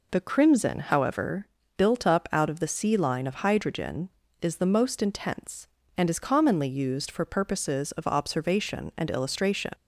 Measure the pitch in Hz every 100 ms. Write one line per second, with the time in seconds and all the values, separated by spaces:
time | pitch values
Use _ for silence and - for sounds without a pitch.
0 | _ 185 - - 311 262 - - 147 143
1 | 127 - - 180 - _ _ - 196 247
2 | 185 170 - 156 156 156 156 - 214 220
3 | 147 127 135 - 196 214 147 - 67 80
4 | 185 _ _ _ 170 - 185 208 262 -
5 | 208 - - - - - - _ _ -
6 | 175 165 - 277 311 175 139 135 135 131
7 | - - 165 202 196 196 - 135 147 -
8 | - 143 - 165 156 196 - - 78 -
9 | 160 127 135 - 196 196 - -